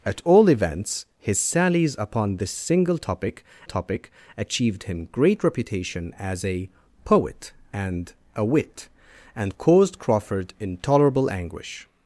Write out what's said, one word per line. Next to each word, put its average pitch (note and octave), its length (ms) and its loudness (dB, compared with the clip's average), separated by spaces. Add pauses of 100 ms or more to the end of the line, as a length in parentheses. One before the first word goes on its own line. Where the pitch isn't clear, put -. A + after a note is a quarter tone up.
At G2+ 200 -4
all G3 240 8
events, F#2+ 560 0 (140)
his G2+ 200 -2
sallies E3+ 600 0
upon G#2 380 -2
this G2 140 -4
single F3 460 0
topic - 480 -6 (180)
topic - 480 -6 (260)
achieved G#2+ 480 -2
him E2+ 280 -6
great F3 300 2
reputation F2+ 760 -4
as F#2+ 240 -6
a F#2 260 -4 (360)
"poet" - 480 0 (200)
and F#2 400 -6 (220)
a G#2+ 100 -2
wit, - 440 -2 (460)
and G2+ 220 -4
caused F#3 420 4
Crawford G#2 600 -2
intolerable C3+ 720 2
anguish. F2 580 -10 (160)